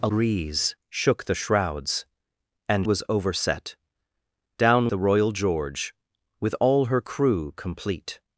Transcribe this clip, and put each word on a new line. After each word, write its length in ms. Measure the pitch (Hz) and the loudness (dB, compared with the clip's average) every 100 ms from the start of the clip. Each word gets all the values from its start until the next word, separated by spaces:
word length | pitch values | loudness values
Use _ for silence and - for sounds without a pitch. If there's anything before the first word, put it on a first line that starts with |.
A 60 | 107 | 0
breeze 640 | 107 117 101 78 76 - - _ | 2 0 0 -4 -4 -6 -8 _
shook 360 | - - 120 - | -2 0 0 -2
the 100 | |
shrouds, 680 | 95 - 104 90 73 69 - - _ _ _ _ _ - | -6 0 0 0 -4 -6 -8 -8 _ _ _ _ _ -2
And 180 | 101 | 0
was 200 | 95 101 - | 2 0 0
overset; 680 | 110 95 87 - 73 - - _ _ _ _ _ _ _ - | -2 0 -2 -4 -4 -8 -18 _ _ _ _ _ _ _ 0
Down 320 | 117 123 117 | 4 4 2
the 80 | 98 | 2
Royal 340 | 98 104 107 | 2 4 2
George, 600 | 101 101 82 71 71 - _ _ _ _ _ | 0 0 0 -4 -8 -12 _ _ _ _ _
With 120 | 107 - | -4 2
all 260 | 123 139 123 | 4 4 2
her 140 | 127 | -2
crew 540 | - - 139 95 76 - | -4 0 2 2 -2 -8
complete. 640 | 90 82 104 85 - - _ | -8 -6 -4 -6 -8 -16 _